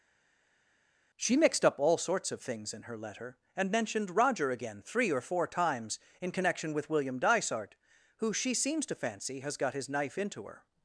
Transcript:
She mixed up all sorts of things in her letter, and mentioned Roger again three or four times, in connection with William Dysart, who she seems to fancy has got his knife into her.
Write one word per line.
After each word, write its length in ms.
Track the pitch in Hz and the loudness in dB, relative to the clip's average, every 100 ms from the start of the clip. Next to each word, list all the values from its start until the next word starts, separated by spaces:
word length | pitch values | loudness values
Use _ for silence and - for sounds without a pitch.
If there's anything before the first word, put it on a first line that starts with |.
| _ _ _ _ _ _ _ _ _ _ _ | _ _ _ _ _ _ _ _ _ _ _
She 220 | - - 262 | -6 2 6
mixed 280 | 320 - | 6 6
up 140 | 156 - | 4 6
all 180 | 147 165 | 4 4
sorts 340 | - 180 - | 2 0 -2
of 100 | 117 | -6
things 320 | - 113 104 | -6 -6 -8
in 100 | 110 | -10
her 140 | 113 113 | -10 -10
letter, 400 | 107 98 120 - _ | -10 -10 -14 -14 _
and 160 | - 190 | -2 0
mentioned 440 | 220 220 220 202 | 2 0 -2 0
Roger 360 | 180 254 208 139 | 4 4 4 0
again 300 | 120 120 104 | 0 -4 -10
three 280 | - 226 233 | -4 0 2
or 100 | 131 | 2
four 260 | - 180 156 | 0 0 0
times, 520 | - 170 127 110 - _ _ | 2 0 0 -4 -10 _ _
in 100 | 180 | -4
connection 420 | 190 185 156 160 | 0 0 0 -2
with 160 | 151 - | -4 0
William 300 | 156 135 127 | 0 0 0
Dysart, 560 | 180 226 - 117 98 _ _ _ _ _ | 2 2 0 -4 -6 _ _ _ _ _
who 160 | 220 | -4
she 200 | 196 262 | -2 -2
seems 320 | 233 269 311 - | 0 0 -2 -4
to 80 | |
fancy 460 | - 127 98 - 135 | -4 -6 -6 -8 -6
has 180 | 139 135 | -8 -2
got 160 | 135 | -2
his 160 | 139 127 | -2 -2
knife 280 | 143 143 - | -2 -2 -4
into 280 | 202 - | -6 -6
her. 200 | 95 82 _ _ | -12 -14 _ _